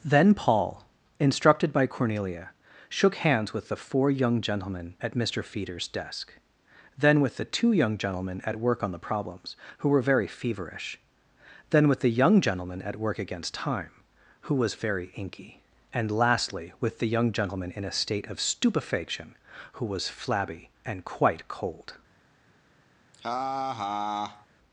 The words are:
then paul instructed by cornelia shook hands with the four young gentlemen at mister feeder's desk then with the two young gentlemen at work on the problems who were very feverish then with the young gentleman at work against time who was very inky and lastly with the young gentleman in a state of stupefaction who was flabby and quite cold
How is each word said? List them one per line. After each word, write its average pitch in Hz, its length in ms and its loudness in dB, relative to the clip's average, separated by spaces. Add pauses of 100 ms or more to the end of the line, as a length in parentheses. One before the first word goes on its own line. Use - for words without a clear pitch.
then 156 300 8
paul 104 560 2 (300)
instructed 151 520 4
by 135 140 2
cornelia 101 680 -4 (360)
shook 190 260 2
hands 120 380 2
with - 160 -6
the 107 60 -2
four 139 340 0
young 123 320 2
gentlemen 95 580 -6
at 117 160 -8
mister 117 280 -2
feeder's 92 440 -8
desk - 460 -10 (640)
then 147 240 6
with 131 160 0
the 113 80 -4
two - 260 0
young 110 280 2
gentlemen 92 440 -4
at 110 160 -4
work 120 220 0
on 101 100 -2
the 85 140 -12
problems 101 500 -6 (220)
who 147 120 0
were 139 120 6
very 123 240 4
feverish - 760 -8 (680)
then 151 180 6
with 143 120 4
the 131 100 2
young 139 320 6
gentleman 92 400 -4
at 104 140 -8
work 107 240 -4
against 90 360 -8
time 104 380 -6 (520)
who 147 120 -2
was 117 180 0
very 95 420 -4
inky 95 460 -12 (320)
and 113 160 -2
lastly 107 720 0
with 113 200 -2
the 120 80 0
young 113 260 2
gentleman 95 380 -4
in 101 120 -8
a 95 80 -6
state - 360 -4
of 101 120 -10
stupefaction - 960 -2 (380)
who 123 120 -6
was 98 220 -4
flabby 98 640 -4 (160)
and 98 180 -8
quite - 460 0
cold - 480 -10 (2750)